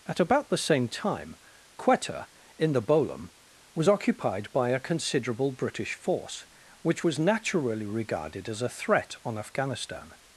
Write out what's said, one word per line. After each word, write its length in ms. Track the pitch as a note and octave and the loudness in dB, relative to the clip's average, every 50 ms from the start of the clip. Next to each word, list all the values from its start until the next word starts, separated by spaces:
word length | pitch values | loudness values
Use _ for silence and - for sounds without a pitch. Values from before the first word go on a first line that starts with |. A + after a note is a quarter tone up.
| _ | _
At 140 | - D#3+ - | -4 0 0
about 300 | F3+ D#3+ B3 D4 - - | 4 4 4 2 4 0
the 80 | F#3 | -2
same 320 | D#3+ - - D#3+ C3 B2 A2+ | -2 2 2 4 4 4 0
time, 480 | - - - G#3 C#3+ E2+ D#2 D#2+ - - - - - - - - - | -4 -2 -2 -2 -2 -2 -6 -12 -16 -18 -20 -20 -20 -20 -20 -20 -18
Quetta, 500 | - - B3+ C4 - - - - C#2 - - - - - - - | 0 4 4 4 4 2 -6 -8 -8 -10 -12 -18 -20 -20 -20 -4
in 140 | - D#3+ D#3+ | -2 0 2
the 100 | C#3+ B2 | 2 0
Bolam, 480 | G#2 - D3+ D#3+ B2+ E2+ C2+ C2+ - - - - - - - - - - - | 4 4 4 4 4 0 -2 -8 -10 -14 -16 -20 -20 -20 -20 -20 -20 -8 -4
was 140 | E3 D#3 | 2 4
occupied 640 | F#3 G#3 - - - A3 - - A#2+ F#2+ G2 G#2+ - | 4 4 6 2 0 0 2 0 0 0 0 -6 -2
by 180 | - C#3 B2 A#2+ | 0 0 2 2
a 100 | B2+ C3 | 2 0
considerable 720 | - - F3 D#3 - - - C#3+ A2+ B2 A2+ A2 C3+ C#3 | 0 -2 -2 -2 -2 0 0 0 0 0 -2 0 -2 -2
British 420 | B2+ - C3 A2+ - - G#2+ - - | -2 -2 -4 -4 -4 -6 -6 -6 -8
force, 520 | - - - F3 G#2+ - - - - - - - - - - - - | -6 -2 -2 -2 -2 -4 -10 -14 -14 -14 -18 -20 -20 -20 -20 -20 -4
which 240 | - E3 E3 - - | 0 0 0 2 0
was 140 | E3+ C#3+ | 0 2
naturally 680 | D3+ D#3 F#3 A3 A3 - - - F3 C#3 A#2+ A2 A2 G#2+ | 4 2 2 2 2 -2 -2 0 0 0 0 -2 -2 -4
regarded 640 | G2+ G#2 A2+ A2+ - A2 F2 D2+ D#2 - G2 F#2+ | -4 -4 -4 -2 -2 -4 -4 -4 -6 -8 -8 -8
as 140 | A#2 A2 G#2 | -8 -6 -4
a 80 | B2 A#2 | -4 -6
threat 480 | - - - - G#3 C#3+ - - - - - | -6 -6 0 2 2 2 2 -2 -16 -10 -8
on 120 | B2+ A2+ | -6 -6
Afghanistan. 760 | G#2+ G#2+ - - - C3+ C#3 B2 - - - F2+ - - G#2+ - - - - - | -6 -8 -6 -4 -4 -2 -2 -4 -6 -8 -10 -10 -12 -12 -16 -20 -20 -20 -20 -20